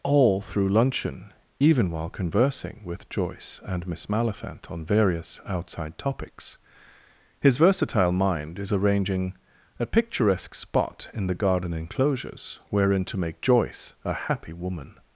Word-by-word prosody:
All 135 Hz, -9 st, +5 dB
through 100 Hz, -1 st, -1 dB
luncheon, 115 Hz, +6 st, +1 dB, 0.3 s
even 135 Hz, -, +5 dB
while 80 Hz, 0 st, -5 dB
conversing 110 Hz, -, 0 dB
with 85 Hz, -2 st, -9 dB
Joyce -, -, -4 dB
and 90 Hz, -2 st, -5 dB
Miss 85 Hz, 0 st, -3 dB
Maliphant 110 Hz, 0 st, -3 dB
on 80 Hz, 0 st, -7 dB
various 90 Hz, -2 st, +2 dB
outside 85 Hz, -3 st, -6 dB
topics, 140 Hz, -1 st, -4 dB, 0.8 s
his 135 Hz, -3 st, +6 dB
versatile 145 Hz, -, +4 dB
mind 90 Hz, -4 st, 0 dB
is 100 Hz, -1 st, -5 dB
arranging 95 Hz, -2 st, +1 dB, 0.4 s
a 120 Hz, -, 0 dB
picturesque 115 Hz, -, +1 dB
spot -, -, -1 dB
in 100 Hz, -4 st, -3 dB
the 90 Hz, -, -1 dB
garden 90 Hz, -3 st, 0 dB
enclosures 125 Hz, -, -2 dB
wherein 100 Hz, -2 st, +2 dB
to 105 Hz, -, -4 dB
make 85 Hz, -3 st, -4 dB
Joyce 125 Hz, -2 st, +2 dB
a -, -, -2 dB
happy 80 Hz, -, -4 dB
woman! 85 Hz, -3 st, -8 dB
95 Hz, 135 wpm, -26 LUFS, 90-115 Hz, 0.8 s, his